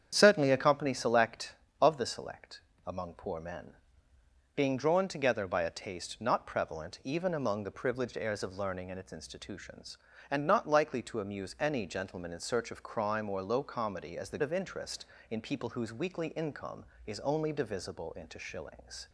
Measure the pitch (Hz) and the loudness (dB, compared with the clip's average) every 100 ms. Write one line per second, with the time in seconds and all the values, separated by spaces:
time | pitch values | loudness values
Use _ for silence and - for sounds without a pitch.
0 | _ - 208 202 139 131 147 143 147 123 | _ 10 10 10 6 6 6 4 0 0
1 | 123 117 113 - - - _ _ 143 147 | 4 6 6 0 -14 -14 _ _ 6 6
2 | 113 - 62 - - - _ _ - 92 | -4 -4 -10 -12 -16 -20 _ _ -8 -6
3 | 90 85 107 82 82 87 - - _ - | -6 -6 -4 -4 -6 -10 -12 -20 _ -20
4 | _ - _ _ _ - 139 131 151 180 | _ -20 _ _ _ 0 2 4 4 4
5 | 190 156 131 110 95 92 82 - 107 87 | 2 2 2 2 0 0 0 -2 -8 -8
6 | - - 110 165 - - - 80 82 - | -8 -4 0 0 0 -2 -2 -4 -8 -10
7 | 135 160 185 160 123 104 95 - 135 123 | -6 -2 -2 0 0 0 -4 -2 -2 0
8 | 120 - 107 104 101 92 98 92 92 92 | -4 -2 -2 -2 -4 -4 -4 -4 -6 -8
9 | 92 82 - 95 - 92 - - - - | -10 -12 -12 -12 -12 -12 -12 -16 -16 -18
10 | _ - - 143 147 220 151 151 151 123 | _ -20 -4 -2 2 2 6 4 4 -2
11 | - 117 101 101 92 - 151 139 87 95 | -4 -4 -4 -4 -6 -2 0 0 -2 -4
12 | 98 95 87 85 - 120 - - - - | -6 -6 -8 -8 -2 -2 -2 -12 -6 -2
13 | 104 107 107 98 95 123 143 - 107 90 | 0 0 -2 -4 0 -2 -2 -4 -4 -4
14 | 76 82 95 98 139 180 185 - - - | -8 -8 -6 -2 -2 -2 -4 -8 -8 -10
15 | - - - 110 - 139 120 127 110 113 | -12 -20 -6 -6 -4 -4 -2 -4 -4 -4
16 | 180 175 165 - 160 - - 53 101 - | -4 -4 -4 -2 -4 -6 -10 -10 -14 -16
17 | - 104 131 156 156 147 120 95 - 90 | -10 -4 0 0 0 -2 -2 -4 -6 -8
18 | 82 92 82 85 - 90 71 - - - | -8 -8 -12 -12 -10 -10 -10 -16 -16 -16
19 | - | -14